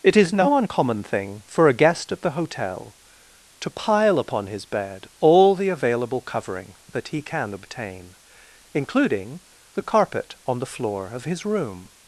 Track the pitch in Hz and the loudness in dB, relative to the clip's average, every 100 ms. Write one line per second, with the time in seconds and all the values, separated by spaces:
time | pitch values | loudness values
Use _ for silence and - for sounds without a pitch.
0 | - 214 180 196 226 285 214 - 135 107 | 6 6 4 4 4 2 0 0 0 -2
1 | - 104 98 104 - - 160 120 151 170 | -2 -4 -4 -12 -6 4 4 6 4 2
2 | - 185 175 139 160 - 101 92 110 _ | -8 -6 -4 -4 -6 -6 -8 -8 -14 _
3 | _ _ _ _ _ _ - - - 208 | _ _ _ _ _ _ -12 -6 0 2
4 | 214 165 117 113 98 104 - 110 98 98 | 4 2 0 -4 -4 -10 -6 -6 -6 -10
5 | - _ 156 175 196 190 196 160 127 120 | -18 _ 6 8 8 4 -2 0 0 0
6 | 120 127 - 117 110 92 92 - - 123 | -2 -6 -4 -6 -6 -10 -12 -20 -10 -10
7 | - 156 143 165 113 98 95 - 104 92 | -6 -10 -6 -6 -6 -8 -12 -12 -10 -12
8 | 90 92 _ - - _ _ 156 135 262 | -18 -20 _ -20 -20 _ _ -6 -2 0
9 | 285 104 101 165 _ _ _ - - 220 | 0 -2 -6 -16 _ _ _ -10 0 2
10 | 185 - - - - 123 123 - 117 101 | 2 -2 -8 -10 -6 -6 -6 -6 -6 -4
11 | 95 123 135 175 208 214 127 92 92 _ | -8 -10 -8 -6 -4 -4 -4 -10 -18 _